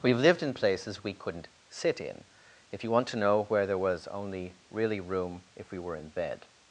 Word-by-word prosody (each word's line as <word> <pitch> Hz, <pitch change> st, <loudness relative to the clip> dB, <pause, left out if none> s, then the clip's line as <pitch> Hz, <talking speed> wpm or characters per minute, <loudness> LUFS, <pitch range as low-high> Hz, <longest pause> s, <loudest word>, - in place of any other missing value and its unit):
We've 125 Hz, -1 st, +6 dB
lived 170 Hz, +5 st, +8 dB
in 140 Hz, -5 st, -1 dB
places 100 Hz, -2 st, 0 dB
we 105 Hz, -2 st, -3 dB
couldn't 85 Hz, -4 st, -8 dB, 0.2 s
sit -, -, 0 dB
in, -, -, -9 dB, 0.5 s
if -, -, -9 dB
you 115 Hz, -, -3 dB
want 120 Hz, +2 st, +5 dB
to 120 Hz, -, -3 dB
know 105 Hz, 0 st, +5 dB
where 100 Hz, -2 st, +4 dB
there 100 Hz, -1 st, +1 dB
was 95 Hz, -3 st, 0 dB
only 95 Hz, -2 st, -7 dB, 0.2 s
really 110 Hz, -1 st, 0 dB
room 90 Hz, -1 st, -4 dB
if -, -, -15 dB
we 95 Hz, -, -9 dB
were 90 Hz, -1 st, -6 dB
in 75 Hz, 0 st, -11 dB
bed. 75 Hz, -, -5 dB
100 Hz, 215 wpm, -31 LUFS, 90-110 Hz, 0.5 s, lived